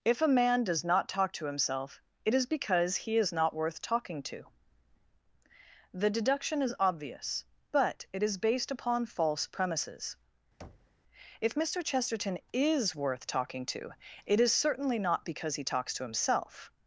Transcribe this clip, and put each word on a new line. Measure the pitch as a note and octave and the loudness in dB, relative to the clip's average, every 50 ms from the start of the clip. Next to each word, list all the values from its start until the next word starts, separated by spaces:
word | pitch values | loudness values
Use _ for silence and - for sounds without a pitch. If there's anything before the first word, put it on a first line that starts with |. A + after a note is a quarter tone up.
| _ | _
"If | A3+ A#3+ - D#4 | 2 4 4 4
a | D4+ C4+ | 4 6
man | B3+ A#3+ B3 B3 B3 A#3 | 6 4 4 4 2 2
does | F#3+ E3+ D#3 - | 0 0 0 2
not | E3+ F3 F#3+ - | 2 2 2 2
talk | - - G3 F#3+ F#3 - | 0 0 0 0 0 -2
to | - D#3+ | -6 -6
himself | D3 C#3+ C#3+ C3+ - C3+ C3+ C3+ C#3 - - _ _ _ _ _ | -4 -2 -2 -2 0 0 -4 -4 -8 -12 -20 _ _ _ _ _
it | A3 A#3 | 2 2
is | C4 B3+ | 2 2
because | - D#4+ C#4+ - - F#3+ F3 F3 F3+ F#3 | 0 -2 -4 0 2 4 4 4 2 0
he | - - A3 A3 | -4 -4 0 2
is | A3+ G#3 - | 2 2 2
not | F3 E3 D#3+ D#3+ - | 2 2 0 2 2
worth | D#3 D#3 D#3 D3+ - - | 0 -2 -2 -2 -6 -2
talking | - A3+ A#3+ - - E3+ D3 C3+ | 0 0 -2 0 -4 -8 -8 -8
to." | - A#2 - - - _ _ _ _ _ _ _ _ - _ _ _ _ _ _ _ _ _ _ _ - - - - - - - _ - | -8 -10 -12 -14 -16 _ _ _ _ _ _ _ _ -20 _ _ _ _ _ _ _ _ _ _ _ -20 -20 -20 -20 -20 -20 -20 _ -4
The | F3+ G3 G#3+ | 0 0 2
deduction | G3+ A3+ G#3+ B3 C#4 - - - D#4+ D4 C#4 | 2 2 2 2 0 0 0 -2 0 0 0
is | A#3+ G#3+ - | 0 2 2
obvious, | F#3+ F#3 F3 D#3 D3 B2+ G2+ - - - - - - _ _ _ _ _ | 2 2 2 0 -8 -8 -8 -8 -8 -6 -6 -6 -8 _ _ _ _ _
but | - C#4+ A#3+ E3 - _ - _ - | 2 4 4 4 0 _ -14 _ -2
it | F#3+ | -2
is | G#3 G#3+ G3 F#3 | 0 0 0 0
based | - A3 A#3+ B3+ - - | 0 2 2 0 -2 -4
upon | C4+ - - A#3+ A#3+ A#3+ A#3+ | -6 -4 0 0 0 0 0
false | A3+ - - E3 D#3 D3+ D3+ - - | -4 0 0 2 2 2 0 -4 -8
premises. | - - F#3 F3+ E3 D#3 - - - - - - - _ _ _ _ _ _ _ _ _ - - - - _ _ _ _ _ _ _ - - - - - | -2 -2 0 0 0 -4 -4 -6 -10 -12 -12 -12 -12 _ _ _ _ _ _ _ _ _ -18 -18 -18 -20 _ _ _ _ _ _ _ -20 -20 -20 -8 -2
If | - A3+ - | -2 0 2
Mister | D4 D#4+ - - F#4 | 0 -2 0 -2 -4
Chesterton | F4 - - C4 A#3+ - A3+ G#3 - G3+ F#3 E3+ _ _ - | -2 0 0 0 0 0 -4 -4 -2 -4 -4 -4 _ _ 0
is | B3+ C#4 D#4 D#4+ C#4+ A3 F#3 - | 2 2 4 4 2 2 0 -2
worth | D3+ C#3 C3+ B2+ B2 - | 0 0 0 -2 -2 -6
talking | - - C3+ B2+ - - C3 B2+ - - | -2 -2 -2 -2 -2 -4 -6 -6 -6 -6
to, | - - - - _ - - - - - | -8 -8 -10 -12 _ -20 -20 -20 -16 0
it | - G3+ G#3+ | 2 4 4
is | A#3+ A#3 - | 6 4 4
certainly | - - D#4 C4+ - C#4 C4+ A#3+ A3 | 2 2 0 0 0 0 0 0 2
not | G3 F3+ E3+ - - | 2 2 0 0 -2
because | - D3 - - D#3 C#3+ | -6 -6 -4 -4 -4 -4
he | - C#3 | -4 -4
talks | - D#3 B2+ B2+ - - | -2 -2 -2 -2 -2 -6
to | - C3 | -6 -6
himself. | A#2 A2+ - - - A#3+ E3 - - - - - - _ _ _ | -4 -4 -2 0 2 0 0 0 -6 -16 -20 -20 -20 _ _ _